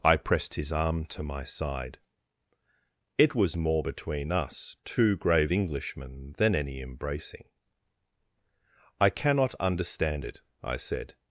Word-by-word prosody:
I - - +8
pressed - - 0
his 75 +1 -3
arm 80 +1 0
to 75 - -8
my 70 -2 -6
side: 65 -4 -3 1.2
it 150 -2 +6
was 100 -8 +2
more 80 -2 +1
between 75 +1 -4
us 90 -7 -2
two 105 -5 +3
grave 85 0 +4
Englishmen 70 -6 -3
than 110 -2 +4
any 70 -3 -2
embracing. 70 +3 -7 1.6
"I - - +8
cannot 140 -3 +2
understand 85 -5 0
it," - - -9 0.2
I - - -3
said. - - -4
80 Hz, 125 wpm, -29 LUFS, 70-90 Hz, 1.6 s, I